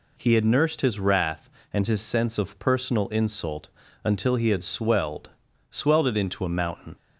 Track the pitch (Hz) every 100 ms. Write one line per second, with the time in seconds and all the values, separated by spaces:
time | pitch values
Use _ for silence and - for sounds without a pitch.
0 | _ _ 120 113 110 123 160 - 131 104
1 | 98 98 80 82 - - _ 104 98 107
2 | - 117 117 - 95 - - 127 - 117
3 | 101 110 110 - 82 76 - _ - _
4 | 107 101 127 123 113 98 92 - 113 107
5 | 78 76 - _ _ _ _ - 143 156
6 | 139 107 98 - 90 87 87 85 - 82
7 | _